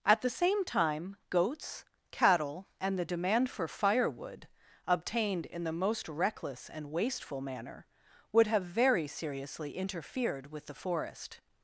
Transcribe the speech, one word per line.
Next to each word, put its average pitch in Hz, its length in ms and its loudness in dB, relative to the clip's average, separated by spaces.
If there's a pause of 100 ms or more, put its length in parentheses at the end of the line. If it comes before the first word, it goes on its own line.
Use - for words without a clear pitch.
At 208 180 6
the 247 100 0
same 381 340 2
time 170 500 0 (140)
goats, - 560 0 (240)
cattle, 170 580 2 (120)
and 190 180 0
the 180 60 0
demand 185 460 2
for 170 180 -2
firewood, 190 800 0 (400)
obtained 180 600 0
in 175 160 -6
the 160 100 0
most 196 340 0
reckless 160 600 -4
and 147 200 -8
wasteful 160 520 -2
manner, 131 440 -8 (460)
would 220 160 6
have 208 160 2
very 185 440 2
seriously 143 680 -6
interfered 175 760 -4
with 151 160 -10
the 143 120 -12
forest. - 640 -4 (220)